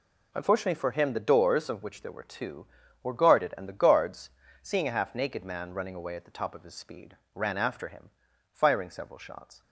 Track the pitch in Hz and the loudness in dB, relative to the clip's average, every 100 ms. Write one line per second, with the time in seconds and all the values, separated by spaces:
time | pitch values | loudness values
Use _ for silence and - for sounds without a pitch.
0 | _ _ _ - 147 220 196 160 131 147 | _ _ _ -4 2 2 2 0 -2 0
1 | 143 110 107 131 92 135 156 104 104 - | 0 0 4 6 6 2 0 -8 -8 -10
2 | 98 - - - 107 73 - _ _ _ | -14 -14 -16 -10 -10 -10 -16 _ _ _
3 | 123 120 165 127 90 - 95 98 170 101 | -8 2 6 6 4 -8 -12 2 6 6
4 | 85 - - _ - - - 196 147 117 | 2 -8 -20 _ -20 -20 -4 -2 0 -2
5 | 98 120 135 110 92 90 90 92 92 90 | -2 -4 -4 -6 -8 -8 -6 -6 -6 -8
6 | 87 87 - - 101 82 87 - - 87 | -8 -10 -12 -6 -6 -6 -16 -18 -16 -18
7 | - - _ 92 104 98 117 - 85 - | -18 -20 _ -4 -4 0 -2 -2 -12 -12
8 | - _ _ _ _ _ 151 117 90 - | -20 _ _ _ _ _ 4 4 -4 -10
9 | 78 71 - - - - _ | -14 -14 -16 -16 -16 -20 _